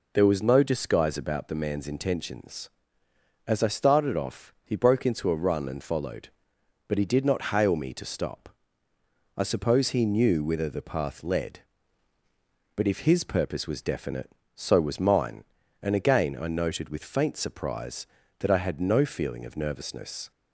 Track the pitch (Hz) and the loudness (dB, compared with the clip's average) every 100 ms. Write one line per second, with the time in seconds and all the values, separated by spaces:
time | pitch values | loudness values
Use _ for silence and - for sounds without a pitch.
0 | _ - 101 98 110 131 139 127 - 92 | _ 4 4 4 4 4 4 -2 2 2
1 | 78 73 69 73 - 78 76 73 69 73 | 2 0 -4 -6 -4 -4 -4 -4 -6 -6
2 | 95 90 - 58 50 - - _ _ _ | -4 -4 -6 -14 -14 -16 -16 _ _ _
3 | _ _ _ _ - 110 110 - 139 147 | _ _ _ _ -4 0 0 2 4 4
4 | 147 82 67 - - _ _ 104 123 131 | 2 -2 -4 -10 -20 _ _ 2 4 4
5 | 127 113 95 80 90 80 67 69 - 80 | 0 0 -2 2 0 0 -4 -8 -4 -4
6 | 69 55 - _ _ _ _ _ _ 101 | -4 -10 -16 _ _ _ _ _ _ -2
7 | 98 127 139 131 - 104 104 80 65 64 | 2 0 2 -2 0 2 4 2 -2 -10
8 | - - 73 - - _ _ _ _ _ | -12 -6 -8 -8 -20 _ _ _ _ _
9 | _ _ _ - 101 110 117 127 127 127 | _ _ _ -6 -4 -2 2 2 2 0
10 | 110 104 120 80 76 80 78 71 - 80 | 2 4 4 2 0 -2 -2 -6 -6 -4
11 | 73 - 82 90 57 - _ _ _ _ | -4 -6 -4 -2 -4 -14 _ _ _ _
12 | _ _ _ _ _ _ _ - 101 92 | _ _ _ _ _ _ _ -2 0 2
13 | - 127 - 92 73 78 - 69 - 69 | 2 2 2 -2 -2 -4 -6 -6 -4 -4
14 | - 65 - _ _ - - 95 76 - | -6 -8 -8 _ _ -14 4 4 4 0
15 | 95 98 60 53 - _ _ _ 98 101 | 4 4 2 -10 -20 _ _ _ -2 0
16 | 135 127 78 67 82 82 85 - 78 76 | 4 2 2 -2 -4 -2 -2 -2 -6 -8
17 | - 135 147 - - - 73 57 60 - | -4 -2 -2 -2 -10 -6 -6 -4 -8 -12
18 | - _ _ _ 95 95 92 73 90 113 | -16 _ _ _ 0 2 0 -2 2 2
19 | 147 - 71 60 60 78 76 69 - 57 | 2 -2 -6 -6 -10 -6 -6 -6 -10 -12
20 | 52 - - _ _ | -14 -14 -16 _ _